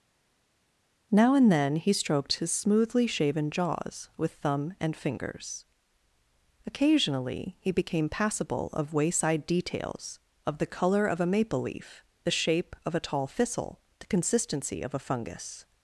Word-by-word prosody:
Now 230 +6 +8
and 250 -7 +8
then 145 -2 +3
he 165 +5 +2
stroked 155 -9 +1
his 165 0 -2
smoothly 225 +6 +3
shaven 150 -7 0
jaws 175 +2 -4
with 160 +1 -3
thumb 145 +3 -2
and 160 -1 -2
fingers. - - -7 1.0
Occasionally 180 - +1
he 190 - -2
became 170 -4 0
passable 210 0 -2
of 155 0 -4
wayside 155 0 +2
details 175 +1 -4 0.3
of 150 -1 -4
the 165 - -1
colour 200 +3 +2
of 170 - -2
a 175 - +2
maple 215 +5 +1
leaf, - - -10 0.2
the 175 - +1
shape 170 +1 +1
of - - -4
a 165 - +1
tall 140 -3 -3
thistle, 240 - -3 0.2
the - - -17
consistency 200 - 0
of 125 +3 -7
a 140 - -2
fungus. 130 -4 -7
170 Hz, 145 wpm, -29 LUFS, 150-205 Hz, 1.0 s, Now